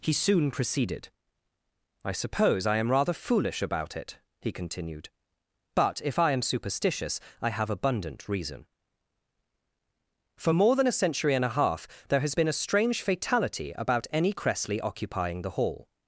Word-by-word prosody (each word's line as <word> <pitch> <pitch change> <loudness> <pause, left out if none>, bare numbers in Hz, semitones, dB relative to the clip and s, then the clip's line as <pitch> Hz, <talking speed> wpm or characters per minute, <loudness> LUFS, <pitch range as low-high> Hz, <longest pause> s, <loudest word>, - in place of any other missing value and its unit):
He 155 - +1
soon 170 -3 +4
proceeded: 130 -3 -2 0.9
"I - - -3
suppose 95 - +1
I 105 0 +3
am 110 +2 0
rather 140 +6 +3
foolish 220 +4 0
about - - -3
it," - - -9 0.2
he - - -3
continued; 85 -3 -8 0.7
"but - - +2
if 145 +1 -3
I 165 -3 +5
am 130 -2 +1
superstitious, 115 - -1 0.2
I 115 - -1
have 110 0 -2
abundant 105 - -2
reason. 90 -8 -5 1.7
For 165 - +2
more 210 +10 +6
than 270 -1 +4
a 250 - +2
century 150 -5 +2
and 130 - +2
a 125 -3 -1
half - - +2 0.2
there 140 -1 +3
has 150 0 0
been 160 +2 +2
a 155 - 0
strange 225 +3 +2
fatality 200 +4 0
about 120 -2 -1
any 170 +6 +2
Cressley - - -1
occupying 90 0 -4
the - - -7
Hall. - - -2
140 Hz, 155 wpm, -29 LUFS, 110-175 Hz, 1.7 s, more